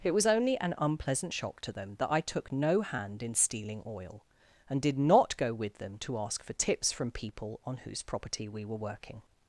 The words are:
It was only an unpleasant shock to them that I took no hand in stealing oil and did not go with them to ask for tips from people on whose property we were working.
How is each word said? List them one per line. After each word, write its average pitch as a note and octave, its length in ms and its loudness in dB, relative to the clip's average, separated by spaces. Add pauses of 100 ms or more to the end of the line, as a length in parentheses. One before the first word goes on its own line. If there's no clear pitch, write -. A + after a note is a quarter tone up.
It F3 120 2
was G#3 100 4
only A#3 340 4
an F3 200 0
unpleasant D3+ 520 0
shock - 320 -6
to G#2 120 -8
them G2+ 240 -8
that - 140 0
I D#3 100 4
took - 320 -4
no D#3 280 4
hand G#2 400 -6
in A#2 120 -6
stealing G#2+ 520 0
oil G2+ 380 -10 (460)
and C3+ 120 2
did C#3 160 2
not E3 380 8
go A#2+ 180 0
with A2 240 -4
them G2 200 -8
to A#2+ 200 -4
ask G#2 260 -4
for - 100 -8
tips - 380 2
from B2 200 -2
people A2 540 -8
on B2+ 120 -6
whose G#2 260 -10
property - 440 -6
we G#2+ 160 -8
were A2 140 -6
working. G#2+ 440 -8 (260)